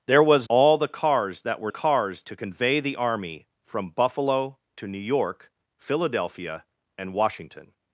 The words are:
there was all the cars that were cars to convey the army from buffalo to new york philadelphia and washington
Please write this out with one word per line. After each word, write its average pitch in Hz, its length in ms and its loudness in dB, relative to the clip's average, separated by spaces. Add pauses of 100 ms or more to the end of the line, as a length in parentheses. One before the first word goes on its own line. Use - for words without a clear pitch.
there 139 160 8
was 147 260 4
all 143 300 6
the 147 100 0
cars 117 540 -2
that 113 180 -6
were 107 120 -4
cars 110 540 -2
to - 160 -16
convey 123 420 -2
the 139 160 -4
army 104 520 -4 (180)
from 98 240 -8
buffalo 135 720 -2 (180)
to 110 100 -12
new 98 180 -10
york 110 460 -4 (260)
philadelphia 92 880 -6 (340)
and 95 160 -10
washington 87 640 -6 (180)